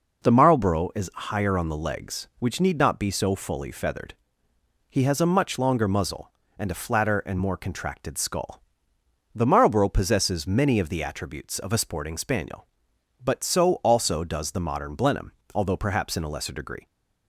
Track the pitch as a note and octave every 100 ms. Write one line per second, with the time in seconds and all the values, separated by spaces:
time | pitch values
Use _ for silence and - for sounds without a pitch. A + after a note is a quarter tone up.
0 | _ _ C3 A#2+ D#3 D3+ G2 D#2+ F2+ G#2
1 | F2+ - - G#2 G2+ F#2 E2 D#2 D#2 B1+
2 | - - - _ A#2+ - F#3 D3+ C#3 -
3 | G2+ - G2 G2 - C#2+ C2+ - D#2+ -
4 | - - _ _ _ _ _ _ _ C#3
5 | C3 C#3 E3+ F#3+ F3 - C3 B2+ G#2 G2+
6 | F#2 - - _ _ - G2 F2 - A2+
7 | G#2+ G2+ - F#2 F#2+ F2+ G2+ D#2+ D#2 -
8 | E2 C#2+ - D2+ - - _ _ _ _
9 | _ _ _ - A#2+ G3+ A#3 G#2+ G2 -
10 | F2+ G#2 - F2 D#2+ G#2 C#3+ A2+ D#2 E2+
11 | D2 - D2 C#2+ - - F#2+ A2+ - E2
12 | D2+ E2+ - A#2+ C#2+ - _ _ _ _
13 | _ _ B2+ B2+ - F#3 F3+ - A2 A#2+
14 | - D#2+ E2 D#2+ D#2 F#2+ E2+ C#2+ D2 D2
15 | C#3 B2 - _ _ G2+ F#2+ F#2 G#2 G2
16 | - - D#2 D2 - C#2+ C2+ - _ _
17 | _ _